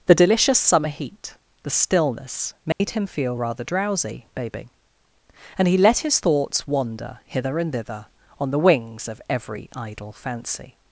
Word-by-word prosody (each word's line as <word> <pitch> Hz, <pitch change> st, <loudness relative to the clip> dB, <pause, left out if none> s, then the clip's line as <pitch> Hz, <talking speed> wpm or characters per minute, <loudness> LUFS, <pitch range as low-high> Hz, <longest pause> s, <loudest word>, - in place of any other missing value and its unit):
The 175 Hz, -, +10 dB
delicious 220 Hz, +8 st, +6 dB
summer 155 Hz, -1 st, +5 dB
heat, 155 Hz, +7 st, -10 dB, 0.3 s
the -, -, -7 dB
stillness, 140 Hz, -8 st, +1 dB
made 195 Hz, +6 st, -1 dB
him 215 Hz, -3 st, -3 dB
feel 130 Hz, -8 st, -4 dB
rather 120 Hz, 0 st, -5 dB
drowsy; 190 Hz, -, -3 dB
baby 115 Hz, -4 st, -9 dB, 0.9 s
and 190 Hz, -1 st, +3 dB
he 180 Hz, -, +4 dB
let 210 Hz, +5 st, +6 dB
his 305 Hz, -3 st, +3 dB
thoughts 145 Hz, -4 st, 0 dB
wander 120 Hz, -3 st, -4 dB
hither 135 Hz, +4 st, -4 dB
and 165 Hz, -2 st, -2 dB
thither 110 Hz, -3 st, -7 dB, 0.3 s
on 140 Hz, -1 st, -3 dB
the 145 Hz, -, +1 dB
wings 120 Hz, -10 st, +3 dB
of 110 Hz, -, -10 dB
every 110 Hz, -4 st, -5 dB
idle 105 Hz, -4 st, -11 dB
fancy. 120 Hz, +1 st, -8 dB
135 Hz, 155 wpm, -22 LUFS, 115-180 Hz, 0.9 s, The